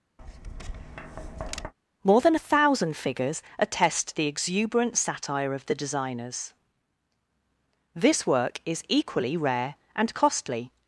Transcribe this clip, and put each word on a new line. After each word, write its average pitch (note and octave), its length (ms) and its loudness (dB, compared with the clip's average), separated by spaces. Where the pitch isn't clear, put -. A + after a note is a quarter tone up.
More G3+ 180 8
than E4 140 6
a D#4 60 4
thousand C#4+ 580 2
figures C3+ 460 -2
attest - 560 0
the D#3 120 0
exuberant A3 720 0
satire C#3 560 -2
of C3+ 140 -6
the D3+ 80 0
designers. C3 800 -6
This B3 300 4
work C3 400 2
is E3 240 -6
equally D#3+ 480 0
rare C3 380 0
and A3+ 180 0
costly. C#3 560 0